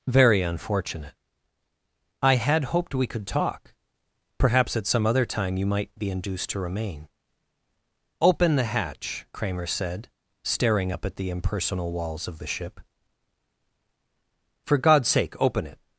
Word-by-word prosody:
Very 125 Hz, -6 st, +7 dB
unfortunate. 85 Hz, -3 st, -4 dB, 1.1 s
I 135 Hz, 0 st, +6 dB
had 145 Hz, +5 st, +2 dB
hoped 170 Hz, +1 st, -2 dB
we 130 Hz, -1 st, +1 dB
could 110 Hz, -5 st, -8 dB
talk. -, -, -3 dB, 0.6 s
Perhaps 125 Hz, -1 st, +3 dB
at 110 Hz, -2 st, -3 dB
some 115 Hz, -3 st, +3 dB
other 125 Hz, +3 st, +3 dB
time 95 Hz, -5 st, -3 dB
you 95 Hz, -, -1 dB
might 100 Hz, 0 st, -1 dB
be 105 Hz, -2 st, -3 dB
induced 95 Hz, 0 st, -4 dB
to 100 Hz, -, -4 dB
remain." 90 Hz, -4 st, -5 dB, 1.1 s
"Open 175 Hz, -2 st, +5 dB
the 130 Hz, -3 st, +2 dB
hatch!" 100 Hz, -, -4 dB
Kramer 90 Hz, -3 st, -5 dB
said, 90 Hz, 0 st, -3 dB, 0.3 s
staring 105 Hz, -6 st, +2 dB
up 90 Hz, -, -6 dB
at 95 Hz, -, -5 dB
the 95 Hz, -1 st, -5 dB
impersonal 90 Hz, -1 st, -2 dB
walls 85 Hz, -2 st, -5 dB
of 85 Hz, -3 st, -9 dB
the -, -, -10 dB
ship. -, -, -6 dB, 1.9 s
"For 145 Hz, -, +3 dB
God's 145 Hz, -2 st, +6 dB
sake, -, -, +3 dB
open -, -, +1 dB
it!" -, -, -16 dB
100 Hz, 145 wpm, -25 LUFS, 90-125 Hz, 1.9 s, Very